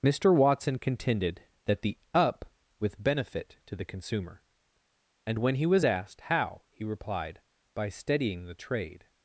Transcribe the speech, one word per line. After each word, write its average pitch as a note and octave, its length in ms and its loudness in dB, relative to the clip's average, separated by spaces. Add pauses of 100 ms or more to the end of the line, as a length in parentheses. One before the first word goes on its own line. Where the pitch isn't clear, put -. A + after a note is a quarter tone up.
Mister C#3+ 300 4
Watson C#3 460 4
contended A2 640 -2 (220)
that - 180 0
the G#2 140 -2 (160)
up D#3+ 320 2 (340)
with G2+ 220 -4
benefit C3 640 -2
to G#2 100 -10
the F#2 80 -10
consumer. F#2+ 600 -8 (840)
And A2 120 -2
when B2+ 180 0
he D3 100 0
was F3 200 4
asked G#2 380 0
how, D3 480 -2
he - 140 -12
replied: G2 580 -6 (320)
"By G#2+ 140 -4
steadying G2+ 580 -2
the F2 100 -12
trade. - 520 -8 (160)